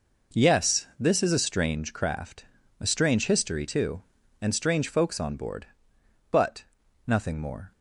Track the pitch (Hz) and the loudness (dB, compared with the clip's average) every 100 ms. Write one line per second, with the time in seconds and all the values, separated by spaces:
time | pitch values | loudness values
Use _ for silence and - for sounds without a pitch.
0 | _ _ _ 113 147 147 - - - - | _ _ _ 4 4 4 2 -2 -4 -2
1 | 131 196 180 165 - 98 80 78 78 - | 0 2 2 0 0 0 0 -2 -6 -4
2 | 85 - - - - _ _ _ 110 - | -4 -4 -10 -16 -20 _ _ _ -6 0
3 | 156 113 - 165 - 80 73 151 87 85 | 2 2 2 0 0 -4 -2 -2 -2 -4
4 | - _ _ _ 107 - 160 165 - 156 | -12 _ _ _ -4 0 0 0 0 0
5 | 165 - 73 73 58 50 - _ _ _ | 0 -2 -6 -4 -8 -8 -12 _ _ _
6 | _ _ _ 156 107 - - _ _ _ | _ _ _ 2 2 -4 -20 _ _ _
7 | - 110 90 78 76 64 95 _ | 0 0 0 -6 -6 -10 -14 _